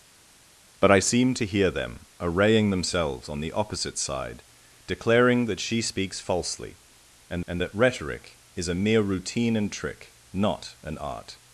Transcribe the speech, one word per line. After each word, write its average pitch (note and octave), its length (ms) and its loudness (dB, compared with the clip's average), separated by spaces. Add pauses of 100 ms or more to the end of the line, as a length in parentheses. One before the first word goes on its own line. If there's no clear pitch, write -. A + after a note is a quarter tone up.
(800)
But G2 100 6
I G2 80 8
seem B2+ 360 2
to A#2 100 -2
hear F#2+ 260 2
them B1+ 360 -8 (140)
arraying G2+ 500 4
themselves E2 580 -2
on D2 120 -6
the D#2 120 -6
opposite - 460 -4
side, B1 440 -8 (440)
declaring A#2+ 600 4
that G2 140 -4
she A2+ 200 -2
speaks F#2+ 400 -4
falsely, - 560 -6 (520)
and F2 180 -4
and F2 140 -6
that E2+ 160 -4
rhetoric F2+ 640 -2 (160)
is F2 140 -6
a F2 60 -2
mere G#2+ 260 2
routine A2+ 560 -2
and G#2 140 -2
trick, - 420 -10 (200)
not F#2 500 -2
an D#2 140 -8
art. C2 400 -10 (160)